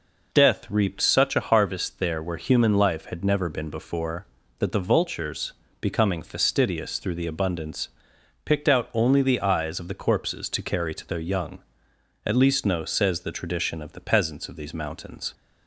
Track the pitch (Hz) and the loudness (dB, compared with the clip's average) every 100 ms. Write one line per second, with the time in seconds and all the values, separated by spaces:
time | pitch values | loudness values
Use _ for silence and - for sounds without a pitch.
0 | _ _ _ - 139 98 - 104 98 - | _ _ _ 4 4 4 -2 0 0 2
1 | - - 139 - - 110 98 92 - _ | 2 4 2 0 2 4 4 -2 -8 _
2 | 87 80 82 85 - 123 113 101 101 80 | -2 0 -4 -6 2 4 6 4 4 0
3 | - 87 98 101 87 80 78 78 - 85 | -6 -4 0 0 0 -4 -6 -8 -6 -4
4 | 82 85 - _ _ _ 95 104 92 135 | -4 -6 -10 _ _ _ -2 -2 2 0
5 | 175 - 78 - - - _ _ 104 - | 0 -4 -6 -6 -10 -12 _ _ -2 2
6 | 107 85 - 82 - 147 120 82 76 - | 2 0 -6 -4 -2 0 0 -2 -6 -6
7 | 95 85 82 78 95 85 78 - - _ | -4 -2 -4 -2 -2 -2 -6 -8 -10 _
8 | _ _ _ _ - 147 147 131 - 113 | _ _ _ _ -2 0 4 2 2 2
9 | 120 139 135 117 98 87 80 82 87 98 | 4 4 4 2 2 0 0 -6 -8 -4
10 | - 101 - 85 - - - 90 85 78 | 0 0 -2 -8 -6 -6 -4 -2 -2 -6
11 | - 85 82 95 80 80 _ _ _ _ | -6 -4 -2 -2 -2 -10 _ _ _ _
12 | _ _ - 117 135 131 104 85 80 - | _ _ 0 4 4 4 0 0 -2 0
13 | 98 85 90 - 87 85 - 82 76 - | 0 0 -6 -8 -4 -4 -4 -6 -10 -12
14 | - 110 80 76 - 76 73 80 76 73 | 0 0 0 -8 -10 -10 -8 -6 -6 -8
15 | - - - - _ _ | -12 -12 -12 -14 _ _